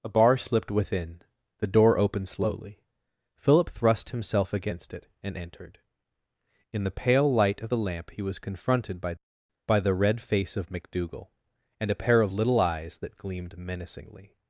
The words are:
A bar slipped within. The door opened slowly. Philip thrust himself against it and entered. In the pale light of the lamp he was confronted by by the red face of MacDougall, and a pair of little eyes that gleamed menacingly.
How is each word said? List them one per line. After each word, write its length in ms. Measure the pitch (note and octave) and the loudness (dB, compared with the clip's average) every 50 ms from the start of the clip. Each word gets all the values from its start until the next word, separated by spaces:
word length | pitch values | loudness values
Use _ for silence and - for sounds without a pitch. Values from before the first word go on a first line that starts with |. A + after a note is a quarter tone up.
| - | -10
A 60 | A2 | 0
bar 260 | G2 A2 A2 A#2+ C3 | 4 6 6 6 6
slipped 360 | B2+ - - A#2 A2 - - | 2 0 0 0 0 0 0
within. 500 | G#2 G#2 G2+ - G#2 F2+ E2+ E2 E2 E2+ _ _ _ _ _ _ _ _ | -2 -2 0 0 -2 -4 -4 -6 -12 -16 _ _ _ _ _ _ _ _
The 80 | - | -6
door 320 | F#2+ F#2+ A2 G#2+ A2+ - - | 2 4 6 6 6 6 4
opened 280 | G#2 G2 - G2+ F#2+ | 2 0 0 -4 -6
slowly. 540 | - - - G2 - - - - G#2 G#2+ _ _ _ _ _ _ _ _ _ _ _ _ | -6 -4 -4 -2 -2 -2 -6 -10 -16 -18 _ _ _ _ _ _ _ _ _ _ _ _
Philip 340 | _ - C#3 C#3+ E3+ E3 - | _ 4 6 6 6 4 0
thrust 400 | - - A#2 A2 A2+ - - - | -4 0 2 2 2 2 -2 -8
himself 420 | - A#2+ G#2+ - - G2+ F#2+ - | -8 -6 -4 0 0 0 0 0
against 440 | - G2 - G#2 F2+ E2+ - - - | -4 -4 -4 -6 -8 -8 -12 -14 -14
it 100 | F2 - _ _ _ | -14 -16 _ _ _
and 160 | - G2 F2 | -10 -8 -8
entered. 400 | F2+ F2 F2 - - F#2 - - _ _ _ _ _ _ _ _ _ _ _ _ _ _ _ _ _ _ _ - | -8 -10 -10 -14 -18 -18 -20 -20 _ _ _ _ _ _ _ _ _ _ _ _ _ _ _ _ _ _ _ -6
In 120 | G#2+ G2 | -4 -4
the 120 | F#2+ - | -2 -4
pale 340 | - - B2 B2 C3+ D3 D3 | -2 2 2 4 4 4 4
light 300 | B2+ A2+ G#2 G2+ G2+ - | 4 4 4 2 2 -2
of 80 | A2+ | -4
the 100 | A2 B2+ | -4 -2
lamp 340 | A#2 G#2+ F#2+ F2 E2+ - - | -2 0 -2 -4 -6 -8 -12
he 120 | - - | -10 -6
was 160 | G2 F#2+ F#2 - | -4 -4 -6 -6
confronted 600 | - G2+ F#2+ - - - B2+ B2 A2 - F#2+ F2+ | -8 -8 -8 -6 0 0 0 0 0 -6 -8 -6
by 160 | - F2 E2 - _ _ _ _ _ _ _ _ _ | -6 -6 -8 -8 _ _ _ _ _ _ _ _ _
by 140 | - A2 G#2 | 0 0 2
the 140 | F#2 G2 F#2 | 4 2 2
red 260 | F2+ G2+ G2+ A2 A#2 | 4 2 2 2 0
face 360 | - - A2 G2 F#2+ - - | -2 -2 0 0 0 -2 -6
of 140 | G2+ F2 - | -8 -6 -6
MacDougall, 600 | F#2 F2 - _ - F2+ F2 E2 - C2+ - _ _ _ _ _ _ _ _ _ _ _ | -8 -10 -10 _ -4 -4 -4 -4 -8 -14 -16 _ _ _ _ _ _ _ _ _ _ _
and 100 | A2 G2+ | -4 -4
a 100 | G#2+ - | -4 -2
pair 200 | - B2 A#2+ A#2 | 2 4 4 4
of 120 | A2 F#2+ | 4 2
little 300 | F#2+ G2+ A2 A#2+ B2+ A2+ | 0 -2 0 2 2 2
eyes 380 | F#2 E2+ E2 D#2+ D#2+ E2 - - | 2 2 0 -4 -8 -12 -12 -12
that 180 | - - _ | -12 -12 _
gleamed 400 | _ - G2 F#2 F2+ F2+ F2 - | _ -10 -8 -8 -6 -8 -10 -12
menacingly. 800 | F2+ F2+ F2+ F2+ F2+ F2+ - - - E2 - - - G2 _ _ _ _ | -12 -8 -8 -8 -8 -8 -12 -14 -16 -16 -16 -20 -20 -20 _ _ _ _